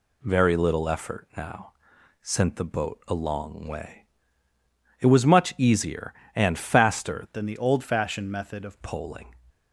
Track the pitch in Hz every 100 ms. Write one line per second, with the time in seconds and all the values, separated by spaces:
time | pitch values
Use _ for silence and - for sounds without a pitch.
0 | _ _ - 92 90 85 85 80 80 80
1 | - 80 _ - 80 - - _ _ _
2 | _ _ - - 90 - 82 87 76 -
3 | - 85 80 73 76 80 78 76 78 -
4 | _ _ _ _ _ _ _ _ _ _
5 | 127 131 131 180 - - 123 107 82 -
6 | - _ _ - 98 80 - 127 110 -
7 | - - - 113 104 107 123 135 - 113
8 | 104 - 98 101 101 104 101 - - 78
9 | 80 - - - _ _ _